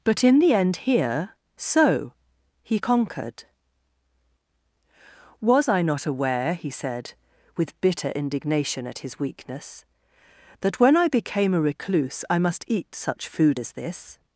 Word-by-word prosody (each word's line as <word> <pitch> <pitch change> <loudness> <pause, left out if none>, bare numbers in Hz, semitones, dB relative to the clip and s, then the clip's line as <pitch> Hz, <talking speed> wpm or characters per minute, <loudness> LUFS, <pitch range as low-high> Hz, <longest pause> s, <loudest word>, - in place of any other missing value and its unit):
But 220 +2 +1
in 255 +3 +8
the 330 -2 +6
end 185 -3 +2
here, 180 - -1 0.2
so, 315 -1 +2 0.5
he 220 -2 -1
conquered. 240 +1 -2 2.0
'Was 255 +6 +4
I 195 -6 +3
not 150 -4 -1
aware,' 135 +1 -1
he 165 -4 -7
said, 125 -3 -7 0.4
with 165 -3 -3
bitter 185 -2 0
indignation 145 -2 -2
at - - -9
his 130 -3 -11
weakness, 140 -2 -9 0.8
'that 195 +6 -1
when 255 +5 +8
I 345 0 +4
became 200 -7 0
a 170 - +2
recluse 150 -1 -1
I 175 - +2
must 175 -1 -1
eat 215 -7 -3
such - - -5
food 150 -5 +2
as 120 - -7
this? - - -11
175 Hz, 140 wpm, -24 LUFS, 140-225 Hz, 2.0 s, in